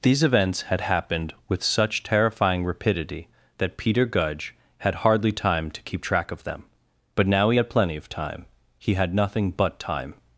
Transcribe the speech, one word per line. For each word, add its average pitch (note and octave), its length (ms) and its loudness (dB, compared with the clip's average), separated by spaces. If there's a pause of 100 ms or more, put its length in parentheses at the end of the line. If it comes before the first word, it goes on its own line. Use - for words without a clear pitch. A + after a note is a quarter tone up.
These C3+ 200 4
events G#2 400 2
had F2+ 180 -2
happened E2+ 520 -2 (140)
with F2+ 160 -2
such - 380 0
terrifying G#2 640 0
rapidity E2+ 640 -4 (320)
that F#2 180 -4
Peter A2+ 280 2
Gudge D#2+ 500 -4 (240)
had G2 160 0
hardly A2 360 4
time E2 380 -2
to - 140 -14
keep - 180 -8
track F2 300 -2
of E2+ 120 -12
them. - 220 -10 (480)
But G2 140 2
now G2 240 4
he A#2+ 80 4
had A#2 120 0
plenty F2 280 0
of - 120 -14
time, - 360 -8 (340)
he G2+ 160 0
had F#2 180 0
nothing G2+ 380 0
but F2 280 -2
time. C#2+ 360 -6 (240)